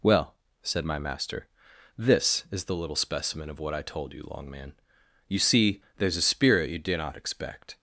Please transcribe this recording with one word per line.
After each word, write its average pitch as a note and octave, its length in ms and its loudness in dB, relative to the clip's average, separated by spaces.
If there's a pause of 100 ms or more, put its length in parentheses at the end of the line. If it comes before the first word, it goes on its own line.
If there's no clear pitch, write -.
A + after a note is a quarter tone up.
Well, G2 300 4 (300)
said D#2+ 220 -4
my D2+ 140 -2
master, - 480 -6 (500)
this - 540 2
is F#2+ 140 -6
the F#2+ 100 -4
little E2 200 -6
specimen D2+ 540 -4
of D2 100 -12
what D2+ 140 -4
I D2+ 80 -4
told C#2+ 320 -8
you, - 160 -12
Longman. C#2 440 -12 (540)
You G2 120 0
see G#2+ 420 4 (160)
there's F2+ 200 0
a F2 40 -2
spirit F#2 480 4
you E2 100 -6
did F2 180 0
not D#2 200 -6
expect. - 640 -10